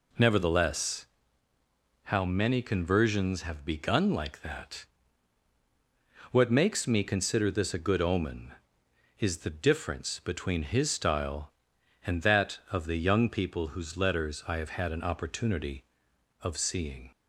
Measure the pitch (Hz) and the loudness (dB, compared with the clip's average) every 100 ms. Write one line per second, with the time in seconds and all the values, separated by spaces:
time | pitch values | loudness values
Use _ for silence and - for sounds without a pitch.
0 | _ - 120 104 85 85 82 73 - - | _ 4 4 6 4 4 2 0 -6 -6
1 | - _ _ _ _ _ _ _ _ _ | -12 _ _ _ _ _ _ _ _ _
2 | - 101 92 92 110 127 117 98 85 98 | -2 0 2 2 2 0 0 -2 2 4
3 | 113 104 92 92 82 78 71 80 - 120 | 4 2 0 -2 -6 -8 -6 -4 0 2
4 | 202 117 76 - 82 73 - - - _ | 2 0 -4 -8 -12 -12 -12 -16 -18 _
5 | _ _ _ _ _ _ _ _ _ _ | _ _ _ _ _ _ _ _ _ _
6 | _ - - 123 117 123 196 - - 110 | _ -20 2 4 6 6 4 0 0 0
7 | 98 98 - 113 104 98 92 87 82 92 | 2 -2 0 0 2 0 -2 -2 0 2
8 | 85 92 76 62 58 - _ _ _ _ | 2 2 0 -6 -16 -20 _ _ _ _
9 | _ _ 104 87 - 76 143 151 - 67 | _ _ -2 -2 -8 0 2 2 -2 -6
10 | - - - 87 - 87 76 120 151 - | -8 -6 -6 -4 -2 -2 0 0 0 0
11 | 87 76 71 73 76 _ _ _ _ _ | 0 0 -2 -6 -10 _ _ _ _ _
12 | - 87 104 104 95 - - 95 80 82 | -4 0 4 4 2 -8 -6 -4 -2 0
13 | 85 104 117 - 90 87 78 82 80 85 | 4 4 4 0 -2 -2 -4 -6 -8 -2
14 | 95 85 78 76 - 82 78 - 87 82 | 0 0 -4 -6 -6 -6 -4 -4 -4 -2
15 | 87 85 82 - 117 87 71 69 _ _ | -4 -4 -6 -4 -2 -2 -4 -8 _ _
16 | _ _ _ _ 90 78 - 92 76 65 | _ _ _ _ -6 -4 -4 -4 -6 -10
17 | 62 _ | -16 _